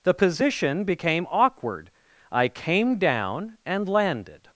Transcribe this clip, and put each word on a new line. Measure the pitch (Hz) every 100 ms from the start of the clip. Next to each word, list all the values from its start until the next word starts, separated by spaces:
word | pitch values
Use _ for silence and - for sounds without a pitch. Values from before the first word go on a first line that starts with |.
The | 185
position | 180 190 156 277 - 147 156
became | 202 170 170 160 175
awkward. | 185 247 - 117 87 80 _ _ _ _
I | 123 123
came | - - 180 240 233
down | 180 120 95 123 220 220
and | - 190 196
landed. | 202 202 123 90 76 -